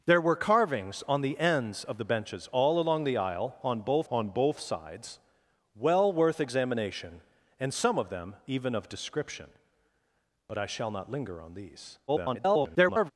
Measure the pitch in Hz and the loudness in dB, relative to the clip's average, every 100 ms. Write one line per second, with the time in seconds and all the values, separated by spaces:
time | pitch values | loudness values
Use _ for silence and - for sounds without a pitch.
0 | - 175 165 160 - 220 202 123 95 - | 6 6 6 2 4 4 4 0 -4 -8
1 | - 143 135 - 165 151 113 101 - 110 | 0 0 0 2 2 2 -2 -6 -8 -6
2 | 107 113 107 98 - 127 139 170 165 156 | 0 0 0 -10 -2 2 4 4 2 0
3 | 147 120 95 87 120 - 131 117 104 147 | 2 0 0 -2 -6 -4 -4 -2 0 0
4 | 160 123 107 101 143 147 - 90 78 87 | 2 -2 0 2 2 0 -6 -6 -6 -14
5 | - - _ _ _ _ _ 104 139 180 | -16 -18 _ _ _ _ _ -2 2 4
6 | 202 165 165 156 135 127 127 117 101 - | 4 4 2 2 0 0 0 0 -2 -4
7 | 87 85 _ _ _ _ 131 - 240 190 | -12 -16 _ _ _ _ -4 0 2 2
8 | 107 90 87 95 - 131 127 113 - 98 | -2 -6 -8 -12 -6 -4 -2 -4 -4 -12
9 | - 151 143 - 76 _ _ _ _ _ | -8 -8 -8 -12 -16 _ _ _ _ _
10 | _ _ _ _ - 104 101 - 113 101 | _ _ _ _ -8 -6 -4 -4 -4 -4
11 | 92 139 110 85 82 90 95 69 - - | -6 -6 -6 -10 -12 -14 -14 -16 -20 -16
12 | - 151 90 117 196 208 139 - 180 196 | -2 0 0 0 2 2 2 4 4 4
13 | 170 | 0